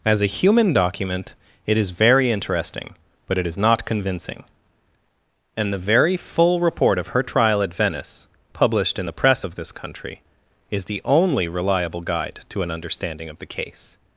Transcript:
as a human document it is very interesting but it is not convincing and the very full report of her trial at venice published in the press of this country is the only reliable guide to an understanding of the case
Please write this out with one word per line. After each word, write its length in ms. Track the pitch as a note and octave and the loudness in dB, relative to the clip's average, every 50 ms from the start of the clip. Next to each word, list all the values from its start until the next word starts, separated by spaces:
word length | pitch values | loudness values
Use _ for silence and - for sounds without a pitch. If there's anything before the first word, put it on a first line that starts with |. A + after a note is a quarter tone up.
| _ | _
as 160 | A2 G#2+ G2+ | 2 2 2
a 60 | G#2 | 2
human 460 | G2 - - - G3 A3 A#3 A3 G3 C#3 | 0 0 2 2 4 4 4 4 4 4
document 640 | G#2 F2+ F2+ F2+ - F#2+ F#2 F#2 F#2 F#2+ - - _ _ _ _ _ _ | 4 2 2 0 -4 -4 -4 -2 -4 -6 -10 -16 _ _ _ _ _ _
it 100 | - G#2+ | 0 2
is 140 | A2 G#2 F2+ | 2 2 -2
very 400 | F2+ - A2 A#2 B2+ C3+ C3 B2 | 0 4 4 6 6 4 4 2
interesting 640 | A2 G2+ - - F#2 E2+ D#2 - - - - - - _ _ _ _ _ _ | 0 -2 -2 -2 -2 -2 -2 -4 -6 -8 -12 -12 -18 _ _ _ _ _ _
but 100 | - F#2 | -4 -2
it 100 | F#2 F2 | -2 -2
is 100 | F2 E2 | -2 -2
not 280 | G2 G#2 A2+ A#2 - - | 2 4 4 4 2 0
convincing 580 | - A2+ G#2 F#2+ F#2+ F#2 F2 - - - - - _ _ _ _ _ _ _ _ _ _ _ _ _ _ _ _ _ _ _ _ _ _ | -4 -4 -2 -2 -2 -4 -4 -6 -8 -10 -12 -16 _ _ _ _ _ _ _ _ _ _ _ _ _ _ _ _ _ _ _ _ _ _
and 160 | - G#2+ G2+ | -4 -2 -2
the 60 | G2+ | -2
very 400 | F#2+ F#2 G#2+ A2 A#2+ C#3+ F3 F#3+ | -4 0 2 4 4 4 2 0
full 420 | F3 - - - - E3+ F3 F3+ F3 | -4 -8 -4 2 2 4 4 4 2
report 400 | F3 E3+ - - C3+ A2+ G2 F#2 | 0 -2 0 2 2 2 2 2
of 80 | F2 - | -2 0
her 140 | - B2+ C3 | 0 0 0
trial 380 | - - C3+ A#2 A2 G#2+ G2+ | 2 2 2 4 4 4 2
at 120 | G2+ F2+ - | 0 -2 0
venice 540 | - G#2+ G2 D#2+ D2 - - - - - _ _ _ _ _ | 0 0 0 0 -4 -8 -10 -10 -10 -12 _ _ _ _ _
published 480 | _ - C#3+ A#2 A2 G#2+ F#2+ - - - | _ 2 2 2 4 0 0 0 -4 -4
in 80 | F#2 | -6
the 60 | F2+ | -6
press 340 | - - - C3+ C3 - - | -4 0 2 2 2 2 -2
of 120 | F2+ E2 | -6 -6
this 160 | - E2 - | -8 -10 -10
country 500 | - - - D2 - - - - - - _ _ _ _ _ _ _ _ _ _ | -10 -10 -12 -12 -12 -12 -12 -12 -12 -14 _ _ _ _ _ _ _ _ _ _
is 140 | G#2+ G2+ F#2 | -6 -6 -4
the 160 | - G#2 - _ | -6 -8 -6 _
only 440 | - C3+ D#3+ F#3 F#3 D3+ G#2 F2 | 2 4 4 4 4 2 0 0
reliable 540 | E2+ E2+ F2+ F2+ G2 G2 F#2 F2 E2 E2 F2 | 0 -2 -2 0 0 0 0 0 -2 -4 -6
guide 380 | E2+ F2 E2+ E2 D#2 D#2 - - - | -4 -4 -2 -2 -4 -6 -10 -16 -20
to 140 | _ - G2+ | _ -6 -4
an 100 | F2+ F2 | -4 -4
understanding 560 | E2 E2 E2 E2 - - - E2+ D#2 D#2 E2 | -4 -6 -6 -8 -6 -6 -6 -8 -6 -8 -12
of 120 | D#2+ D2+ _ | -14 -12 _
the 60 | - | -16
case 520 | - - - E2 - - - - - - _ _ _ _ | -12 -8 -10 -10 -8 -10 -10 -10 -10 -12 _ _ _ _